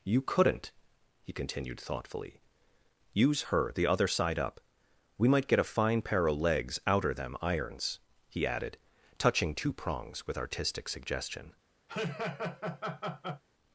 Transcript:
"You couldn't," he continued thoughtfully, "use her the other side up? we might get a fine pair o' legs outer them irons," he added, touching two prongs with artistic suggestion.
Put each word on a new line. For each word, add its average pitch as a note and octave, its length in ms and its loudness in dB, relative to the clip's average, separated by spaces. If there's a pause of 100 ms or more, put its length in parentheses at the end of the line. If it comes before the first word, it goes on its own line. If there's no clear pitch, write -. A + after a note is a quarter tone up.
"You A#2+ 200 2
couldn't," - 480 2 (500)
he - 100 -14
continued C#2 480 -6
thoughtfully, G1+ 600 -8 (720)
"use C#3 380 4
her C2 220 2
the F2 120 2
other F#2 220 4
side E2 320 0
up? B1+ 220 -4 (560)
we A2+ 100 6
might C#3 200 4
get G2+ 120 6
a G2 40 2
fine A2 380 2
pair F#2 240 2
o' D#2 80 4
legs D2 520 0
outer F#2 280 4
them C2+ 280 -6
irons," D#2 580 -2 (300)
he D2+ 160 0
added, A2+ 320 -4 (400)
touching E2+ 360 2
two - 200 -4
prongs B1 520 -4
with - 120 -4
artistic - 500 -6
suggestion. - 640 -6 (2250)